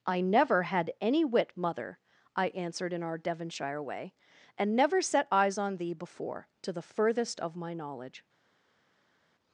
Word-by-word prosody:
'I 180 Hz, -1 st, +1 dB
never 190 Hz, +1 st, +5 dB
had 175 Hz, -1 st, 0 dB
any 250 Hz, +11 st, +4 dB
wit, 260 Hz, -7 st, +2 dB
mother,' 175 Hz, -2 st, -4 dB, 0.4 s
I 190 Hz, -1 st, +2 dB
answered 175 Hz, 0 st, -5 dB
in 170 Hz, -1 st, -4 dB
our 165 Hz, 0 st, -4 dB
Devonshire 165 Hz, -4 st, -5 dB
way; 180 Hz, +5 st, -8 dB, 0.4 s
'and 205 Hz, +2 st, +1 dB
never 310 Hz, +10 st, +5 dB
set 290 Hz, -3 st, +3 dB
eyes 195 Hz, +1 st, +5 dB
on 200 Hz, -1 st, -1 dB
thee 175 Hz, -1 st, -4 dB
before, 175 Hz, 0 st, -9 dB
to 195 Hz, -, -4 dB
the 175 Hz, -2 st, -7 dB
furthest 230 Hz, +5 st, +1 dB
of 170 Hz, 0 st, -5 dB
my 170 Hz, -1 st, -8 dB
knowledge.' 140 Hz, -5 st, -10 dB
180 Hz, 155 wpm, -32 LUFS, 170-210 Hz, 0.4 s, never